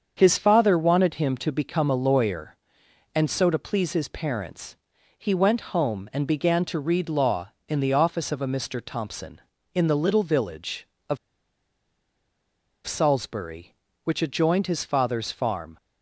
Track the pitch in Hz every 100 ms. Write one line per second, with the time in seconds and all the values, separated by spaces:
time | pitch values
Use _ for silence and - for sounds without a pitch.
0 | _ - 185 - 208 220 208 170 165 175
1 | 180 - 143 131 160 139 143 175 147 131
2 | 131 135 110 85 78 _ _ _ _ _
3 | _ 156 156 - 180 156 - 202 180 165
4 | 143 - 156 117 85 - - - _ _
5 | _ _ - 185 196 233 - 180 135 101
6 | 101 143 139 151 170 170 180 160 139 175
7 | 156 147 131 92 87 _ _ 151 135 135
8 | 165 - - 131 135 131 - 123 - 123
9 | 104 - 78 80 _ _ _ 180 165 147
10 | 170 214 170 147 98 78 - - _ _
11 | _ 143 _ _ _ _ _ _ _ _
12 | _ _ _ _ _ _ _ _ - -
13 | 151 135 - 107 82 82 90 _ _ _
14 | - 156 156 - 160 185 190 165 - 139
15 | 123 120 110 - 120 95 80 80 _ _